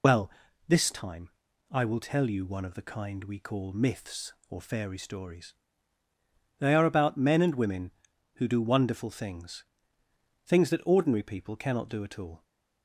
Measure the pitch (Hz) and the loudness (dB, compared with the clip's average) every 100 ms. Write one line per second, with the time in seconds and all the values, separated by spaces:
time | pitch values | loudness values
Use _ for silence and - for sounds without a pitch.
0 | 135 120 95 - _ _ - 165 - - | 6 4 2 -12 _ _ 2 2 2 -6
1 | - 85 87 _ _ _ _ 135 117 113 | -10 -10 -14 _ _ _ _ -2 0 -2
2 | - 143 131 98 92 95 92 90 - 113 | -2 -2 0 -2 -4 -6 -6 -10 -12 -10
3 | 101 98 98 101 - 104 95 98 127 104 | -8 -8 -10 -12 -8 -6 -6 0 0 0
4 | - - - _ _ 90 - 117 101 92 | -12 -12 -14 _ _ -14 -8 -6 -6 -8
5 | - 101 92 85 - _ _ _ _ _ | -10 -10 -10 -14 -18 _ _ _ _ _
6 | _ _ _ _ _ _ 139 156 160 156 | _ _ _ _ _ _ 2 4 4 4
7 | 147 - 135 160 175 127 107 92 90 _ | 2 2 4 6 4 2 -2 -2 -8 _
8 | _ _ _ _ 123 120 113 131 123 113 | _ _ _ _ 0 0 4 4 4 0
9 | 113 - 104 87 87 - _ _ _ _ | -8 -8 -10 -10 -14 -18 _ _ _ _
10 | _ _ _ _ - 175 165 165 - 190 | _ _ _ _ 2 4 4 2 4 4
11 | 160 110 - 98 - 110 135 120 113 110 | 4 0 -2 -10 -8 -6 -2 -2 -4 -6
12 | 101 - 87 82 _ _ _ _ | -8 -10 -12 -14 _ _ _ _